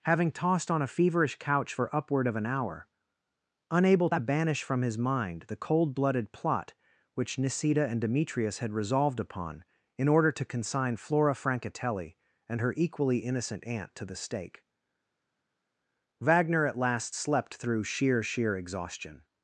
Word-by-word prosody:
Having 165 0 +4
tossed 180 +2 0
on 160 -2 +2
a 140 - 0
feverish 170 -1 +2
couch 140 -1 0
for 125 +1 -2
upward 140 -4 +1
of 115 - -3
an 110 0 -2
hour, 120 - -3 0.8
unable 180 0 +6
to 170 0 +1
banish 145 +3 +1
from 130 -2 -1
his 115 -2 -2
mind 120 -10 -2
the 110 - -7
cold 155 -3 +1
blooded 135 -6 0
plot - - -3 0.4
which 130 +1 -3
Nisida 150 +3 +2
and 115 -5 -1
Demetrius 115 - -1
had 115 -3 -4
resolved 130 +5 +1
upon 85 -7 -7 0.3
in 135 - +1
order 160 +1 +6
to 135 - -5
consign 125 +1 -2
Flora 150 +6 +2
Francatelli 120 - -4 0.3
and 115 +1 -4
her 125 0 0
equally 145 -7 +1
innocent 125 -2 -4
aunt 115 -6 -7
to - - -9
the - - -11
stake, - - -8 1.6
Wagner 165 0 +5
at 130 -5 -1
last 125 -2 0
slept 150 0 -1
through 115 -3 -2
sheer 130 +2 +2
sheer 110 -2 -1
exhaustion. 90 -4 -9
130 Hz, 155 wpm, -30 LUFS, 115-150 Hz, 1.6 s, unable